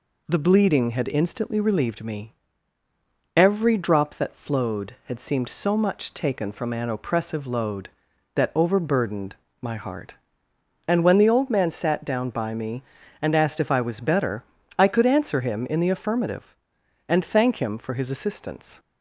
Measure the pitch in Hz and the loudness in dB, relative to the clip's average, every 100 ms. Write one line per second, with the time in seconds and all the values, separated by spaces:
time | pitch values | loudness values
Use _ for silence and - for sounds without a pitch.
0 | _ _ - 160 151 196 202 147 120 117 | _ _ -4 0 4 6 6 4 2 -2
1 | 117 143 170 - 214 214 208 190 120 110 | 0 0 0 -2 -4 0 0 2 0 -4
2 | 113 104 107 _ _ _ _ _ _ _ | -8 -8 -10 _ _ _ _ _ _ _
3 | _ _ _ - 190 208 226 220 170 156 | _ _ _ 4 4 4 0 0 2 2
4 | 147 - - - - 139 120 104 101 - | 2 -4 -8 -6 -4 -2 0 -2 -6 -14
5 | - 120 - 139 123 - 202 214 208 - | -10 -8 -2 -2 -2 -4 -2 0 -2 -4
6 | - - 151 127 101 - 120 117 120 110 | -10 -4 -4 -2 -6 -6 -6 -4 -4 -6
7 | - 170 - 156 135 120 110 101 92 _ | -2 -2 -2 -6 -4 -4 -4 -6 -10 _
8 | _ _ _ - 127 156 170 190 156 135 | _ _ _ -2 0 2 2 0 0 0
9 | 113 101 98 - _ _ 120 110 101 92 | 0 -4 -8 -12 _ _ -8 -6 -8 -12
10 | - - _ _ _ _ _ _ - 175 | -14 -20 _ _ _ _ _ _ 0 4
11 | 170 190 214 240 262 208 175 - 160 151 | 6 6 6 4 2 0 0 0 -2 -2
12 | - 127 127 117 110 113 110 123 _ _ | -2 -4 -2 -4 -4 -4 -4 -8 _ _
13 | - _ 156 156 151 - 143 131 120 113 | -20 _ 0 2 2 0 0 0 0 -4
14 | 123 180 110 107 _ _ _ - 196 233 | -2 0 0 -6 _ _ _ 2 4 4
15 | 240 285 294 143 123 104 123 156 175 185 | 4 2 0 -2 -2 -4 -2 0 0 -2
16 | - 240 160 101 - _ _ _ _ _ | -2 -2 -4 -6 -12 _ _ _ _ _
17 | - 175 - 214 247 - 113 107 - 123 | 0 0 2 2 2 0 -4 -4 -6 -6
18 | 127 135 208 - - 69 - - _ _ | -4 -4 -6 -6 -12 -12 -16 -18 _ _